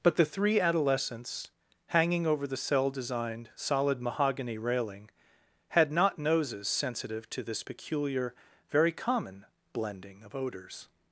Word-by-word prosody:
But 175 -2 +6
the 170 - +6
three 205 +8 +2
adolescents, 135 -8 +1 0.4
hanging 170 +1 +3
over 150 -3 +1
the 135 -1 -4
cell 135 0 +2
designed 120 -3 -4
solid 140 -2 +1
mahogany 125 -2 0
railing, 110 -3 -2 0.6
had 160 -3 +5
not 185 +5 +4
noses 150 -9 0
sensitive 115 -1 -2
to - - -5
this 115 -1 -4
peculiar, 135 -3 -3 0.4
very 160 +3 +5
common 205 - -3 0.3
blending 100 -3 -6
of 105 - -15
odors. 125 -9 -7
135 Hz, 130 wpm, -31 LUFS, 115-155 Hz, 0.6 s, But